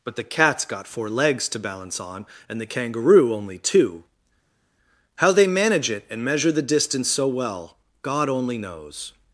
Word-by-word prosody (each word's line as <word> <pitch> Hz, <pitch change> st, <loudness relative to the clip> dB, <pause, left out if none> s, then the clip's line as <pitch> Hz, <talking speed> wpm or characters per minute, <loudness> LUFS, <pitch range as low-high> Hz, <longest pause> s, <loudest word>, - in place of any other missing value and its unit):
But -, -, -10 dB
the -, -, -6 dB
cat's -, -, +2 dB
got -, -, -10 dB
four 115 Hz, -2 st, -8 dB
legs 135 Hz, +4 st, +1 dB
to 115 Hz, -, -6 dB
balance 95 Hz, -4 st, -8 dB
on 95 Hz, +3 st, -12 dB, 0.2 s
and 110 Hz, +1 st, -8 dB
the 110 Hz, -, -7 dB
kangaroo 115 Hz, 0 st, +4 dB
only 100 Hz, -4 st, -9 dB
two. 85 Hz, -1 st, +1 dB, 1.1 s
How 180 Hz, +3 st, +5 dB
they 200 Hz, 0 st, +6 dB
manage 185 Hz, -, +2 dB
it 105 Hz, -2 st, -7 dB
and 115 Hz, +2 st, -8 dB
measure 150 Hz, +4 st, +1 dB
the 155 Hz, 0 st, -1 dB
distance 140 Hz, -3 st, 0 dB
so 135 Hz, -1 st, +1 dB
well, 115 Hz, -10 st, -6 dB, 0.3 s
God 145 Hz, +1 st, -2 dB
only 125 Hz, -2 st, -3 dB
knows. 80 Hz, -7 st, -12 dB
120 Hz, 175 wpm, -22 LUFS, 100-145 Hz, 1.1 s, they